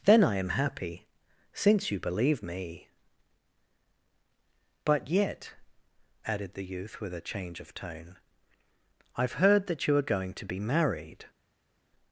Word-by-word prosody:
"Then 215 +2 +10
I 105 - +3
am 95 -1 -2
happy, 95 -11 -2 0.5
since 205 - +4
you 100 - -1
believe 115 +9 +1
me" 85 -2 -8 2.0
"But 150 -2 +2
yet," 195 +4 0 0.7
added 100 -3 -3
the 95 -1 -7
youth 95 +4 -8
with 95 -4 -6
a 85 - -9
change 90 -5 -6
of - - -14
tone, 85 +1 -10 1.0
"I've 125 +5 -1
heard 200 0 +6
that 165 -5 -1
you 145 -1 +5
are 145 - +4
going 95 -7 -2
to - - -9
be 95 0 -5
married." 140 +9 -1
105 Hz, 135 wpm, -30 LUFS, 90-150 Hz, 2.0 s, Then